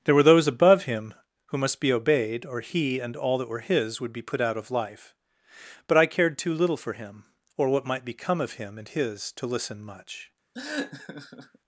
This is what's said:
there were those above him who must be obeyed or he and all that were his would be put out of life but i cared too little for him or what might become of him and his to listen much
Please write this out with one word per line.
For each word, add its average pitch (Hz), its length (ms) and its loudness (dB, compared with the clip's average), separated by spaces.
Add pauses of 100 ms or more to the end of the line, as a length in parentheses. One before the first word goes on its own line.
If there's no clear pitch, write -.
there 147 100 6
were 143 80 8
those 156 240 10
above 170 360 6
him 110 300 -6 (340)
who 143 100 -6
must 135 220 -2
be 131 140 2
obeyed 117 520 0
or 123 160 -8
he 135 380 -4
and 120 160 -8
all 131 220 -2
that 123 120 -6
were 113 100 -6
his 113 420 -2
would 117 120 -8
be 113 100 -12
put 131 180 -6
out 113 160 -2
of 110 140 -10
life 107 420 -8 (720)
but 156 100 0
i 160 120 8
cared 165 320 0
too 165 160 -4
little 165 220 0
for - 160 -8
him 104 320 -16 (300)
or 139 140 0
what 135 160 0
might 131 180 -4
become 165 380 -4
of - 120 -6
him 107 260 -12
and 107 100 -16
his 113 440 -6
to - 120 -10
listen 117 380 -6
much - 480 -18 (1400)